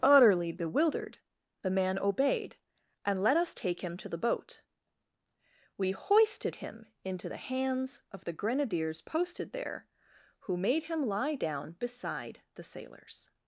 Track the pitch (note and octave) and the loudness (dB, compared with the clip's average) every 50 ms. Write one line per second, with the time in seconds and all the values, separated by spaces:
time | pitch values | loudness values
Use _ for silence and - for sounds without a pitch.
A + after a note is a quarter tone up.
0 | - C4+ C#4+ C#4 B3+ A3 F#3+ F3 F3 E3+ E3 - E3 D#3+ E3+ C4+ E4 D#4+ - - | 6 8 8 10 10 8 6 4 0 -2 -4 -4 -6 -2 2 2 2 2 0 -2
1 | - - - _ _ _ _ _ _ _ _ _ - F#3+ F#3 F#3+ F#3 F#3 F#3+ - | -6 -8 -14 _ _ _ _ _ _ _ _ _ -2 0 2 2 2 2 0 2
2 | - G3+ G3 - C#4 C#4 G3 - - G3+ - _ _ _ _ _ _ _ _ _ | 0 0 2 4 2 2 2 0 -2 -8 -12 _ _ _ _ _ _ _ _ _
3 | _ G3+ G3 F#3 F#3+ A3+ C#4+ E4 - - - - - F#3 F3 - - E3+ F3 F#3 | _ 0 0 2 2 4 4 4 2 0 -2 -2 -2 -2 -2 -2 -4 -6 -6 -6
4 | - F3 - E3+ - A#3+ G3 - - - - - _ _ _ _ _ _ _ _ | -6 -6 -4 0 0 0 0 0 -4 -14 -20 -20 _ _ _ _ _ _ _ _
5 | _ _ _ _ _ _ _ _ _ _ _ _ _ _ _ - G3 F#3 G3 - | _ _ _ _ _ _ _ _ _ _ _ _ _ _ _ -4 -2 -2 -2 -4
6 | - - G4+ G#4+ A4 G#4+ - - - F3+ - - - - - - - _ _ _ | 0 4 6 6 6 6 2 -2 -2 -4 -4 -4 -10 -10 -10 -12 -18 _ _ _
7 | _ F#3 F#3 F3+ - E3 - - - - B3+ C4 C4 C4 C4 C4 C4 B3+ - - | _ -6 -6 -4 -4 -6 -8 -8 -6 -4 -2 -2 0 0 0 -2 -2 -2 -4 -6
8 | _ _ - F3+ - - D#3+ - - A3 B3+ C#4 C#4+ A3 F3+ E3 D#3+ D#3+ D#3 - | _ _ -14 -6 -6 -6 -4 -2 -2 0 0 0 0 0 0 0 0 -2 -4 -6
9 | - - - D#4+ F4 - - - E3+ - - - - - - - - _ _ _ | -10 -4 -2 -2 -2 -2 -2 -6 -6 -6 -4 -6 -6 -6 -8 -10 -12 _ _ _
10 | _ _ - - - _ _ _ - - F3+ F3+ F3+ G#3+ C#4 D#4+ D#4+ - E4 D#4+ | _ _ -20 -20 -20 _ _ _ -6 -4 -2 0 0 0 0 0 -2 -2 -2 -2
11 | C#4+ A3+ G3 G#3 B3 D4+ D4+ B3+ - D#3 D3+ C#3+ - D#3 E3+ _ A#3+ A#3+ - - | 0 0 0 0 -2 -2 -2 -2 -2 -2 -2 -4 -6 -8 -8 _ -4 -2 -2 -2
12 | - E3+ D#3 C#3+ A#2+ A#2+ - - _ _ _ - E3 - - C3+ - - A1+ - | -2 -4 -6 -6 -8 -10 -12 -16 _ _ _ -10 -8 -8 -8 -8 -10 -12 -16 -18
13 | - - - - - - _ _ _ | -16 -14 -14 -14 -14 -16 _ _ _